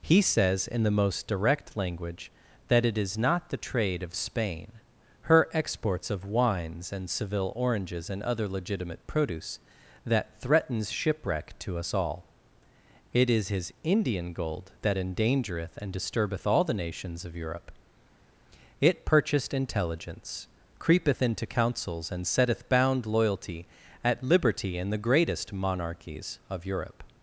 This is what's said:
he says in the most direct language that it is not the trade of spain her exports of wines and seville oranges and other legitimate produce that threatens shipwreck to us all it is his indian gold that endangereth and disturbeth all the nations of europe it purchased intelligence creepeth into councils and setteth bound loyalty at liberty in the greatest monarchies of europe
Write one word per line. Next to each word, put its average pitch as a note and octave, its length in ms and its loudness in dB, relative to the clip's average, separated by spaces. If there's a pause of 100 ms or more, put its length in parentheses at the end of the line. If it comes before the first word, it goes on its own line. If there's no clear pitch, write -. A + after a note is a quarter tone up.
he F#3 200 6
says F#2+ 460 2
in A#2 160 0
the G#2+ 80 4
most G2+ 360 2
direct A2 500 0
language F2 540 -4 (360)
that A#2+ 180 6
it A2 120 2
is G2+ 200 -2
not C#3+ 320 0
the C3+ 80 -4
trade F#2+ 440 -2
of F2 140 -8
spain F#2 640 -4 (400)
her D#3+ 320 6
exports G#2+ 560 -2
of F#2+ 160 -4
wines F#2+ 680 0
and F#2 180 -6
seville G2 460 -2
oranges G2 540 -2
and G2 140 -4
other A2 240 -2
legitimate F#2 580 -4
produce G#2 540 -4 (440)
that - 380 0
threatens A#2+ 500 0
shipwreck F#2 680 -2
to F2+ 180 -4
us - 160 -4
all F2 380 -2 (840)
it B2 160 4
is A2 200 2
his F#2+ 220 -2 (120)
indian B2 500 0
gold E2 380 -4 (100)
that G2+ 160 2
endangereth F#2 800 0
and G2 160 -6
disturbeth F#2+ 540 -2
all A#2+ 160 4
the E3+ 100 0
nations E2+ 500 -6
of E2+ 120 -10
europe E2 360 -6 (1120)
it E3 240 4
purchased D3 480 2
intelligence F2 920 -4 (300)
creepeth C3 440 4
into A2+ 240 0
councils F#2+ 680 -2
and F2+ 160 -4
setteth A#2+ 400 2
bound C3 380 2
loyalty G#2 600 0 (380)
at A#2+ 180 2
liberty B2 540 2
in F#2 140 -2
the G#2+ 80 0
greatest A#2 560 0
monarchies F2+ 960 -4
of F2 160 -6
europe F#2+ 380 -6 (200)